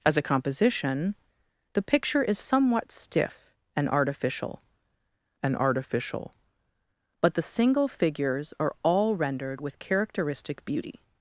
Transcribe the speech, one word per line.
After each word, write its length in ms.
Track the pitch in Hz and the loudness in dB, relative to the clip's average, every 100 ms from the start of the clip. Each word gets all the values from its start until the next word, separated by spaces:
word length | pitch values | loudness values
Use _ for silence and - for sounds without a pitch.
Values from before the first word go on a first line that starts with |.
As 140 | 147 147 | 4 2
a 60 | |
composition, 880 | - 139 139 135 233 - 139 135 180 - _ _ _ _ _ | 2 0 0 2 2 2 -2 0 -2 -6 _ _ _ _ _
the 100 | - | -4
picture 400 | - 294 - 285 | 0 0 2 0
is 160 | 269 208 | 0 -2
somewhat 520 | - 269 262 233 - | 0 2 4 2 -4
stiff 600 | - - 165 - - _ _ _ | -20 -4 0 0 -4 _ _ _
and 120 | - 143 | -2 0
artificial 720 | 143 139 139 131 - - - _ _ _ _ _ _ _ _ | 2 0 0 -4 -4 -8 -8 _ _ _ _ _ _ _ _
and 120 | 135 | -2
artificial, 760 | - 135 127 127 120 - - - _ _ _ _ _ _ _ _ _ | 2 2 0 -2 -4 -4 -8 -10 _ _ _ _ _ _ _ _ _
but 140 | 175 | 0
the 140 | - - | 2 -4
single 380 | - 240 269 285 | 2 2 4 0
figures 680 | - 165 151 139 131 147 - | 0 0 2 -2 -2 -6 -2
are 160 | 156 - | -2 0
all 320 | 165 185 214 | 2 2 2
rendered 460 | 196 143 135 135 135 | 0 -2 -2 -6 -6
with 200 | 143 - | -8 -10
characteristic 840 | - 190 220 - 147 143 - 143 | -2 -2 0 -2 -4 -4 -8 -10
beauty. 360 | - 147 - - _ _ | -4 -4 -6 -14 _ _